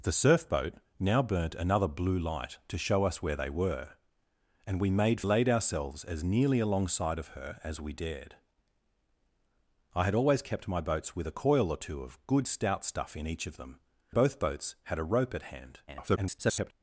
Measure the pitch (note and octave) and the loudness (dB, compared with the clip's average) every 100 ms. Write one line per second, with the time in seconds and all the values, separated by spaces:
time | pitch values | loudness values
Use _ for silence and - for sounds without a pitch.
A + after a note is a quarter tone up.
0 | - - C3 E3 - D2 C#2+ - _ _ | 0 2 4 4 2 -2 -2 -8 _ _
1 | F#2+ A#2+ A#2 F#2 E2 - F2 G2+ F#2+ C#2+ | 2 2 2 0 0 -2 2 4 2 0
2 | F2+ F#2 E2 D#2 B1+ - - F2 - G2 | 0 0 -2 -4 -8 -12 -10 -6 0 2
3 | G2 - E2 C#2+ C2+ D2 F#2 C2 - - | 2 0 -4 -2 -4 -2 -2 -2 -8 -18
4 | _ _ _ _ _ _ - F2+ G2 F#2+ | _ _ _ _ _ _ -6 0 2 4
5 | G#2+ A2+ G2 G#2+ B2 A#2 - E2 C#2+ C#2+ | 4 2 2 4 4 2 0 -2 -4 -8
6 | - D#2+ F2+ A2 C#3 B2+ G#2+ G2 F#2 - | -8 -4 2 4 4 4 2 2 0 0
7 | E2 D#2+ D2+ - C#2 - D#2+ D2 D2+ D2 | -2 -2 -6 -10 -12 -10 -8 -6 -8 -6
8 | D#2+ C#2+ - - _ _ _ _ _ _ | -6 -6 -12 -20 _ _ _ _ _ _
9 | _ _ _ _ _ _ _ _ _ F2 | _ _ _ _ _ _ _ _ _ 0
10 | F#2 G#2 C#3 C#3 - A2+ - F2 D#2+ D#2 | 2 4 4 2 0 -6 -2 -2 0 -2
11 | - - D#2+ - C3+ C#3+ A#2+ D2 - D2 | -2 -6 -6 -2 2 4 2 -2 -6 -8
12 | B1+ - - C#3 B2 - G#2+ G2 - - | -10 -14 0 0 0 -2 -2 -2 -4 -6
13 | B1+ D#2 D#2 E2 - C#2+ B1+ B1+ _ _ | -6 -6 -4 -4 -6 -10 -16 -16 _ _
14 | _ A#2 C3+ - D#2+ C#2+ - - - E2 | _ 4 4 2 -4 -2 -10 -12 -6 -4
15 | D#2+ A#2 B2+ - - C#2 C2 - - C#2 | 0 0 0 -4 -8 -14 -14 -20 -16 -14
16 | - F#2+ F#2+ - A#2 - F#2+ _ | 0 2 2 0 0 0 -6 _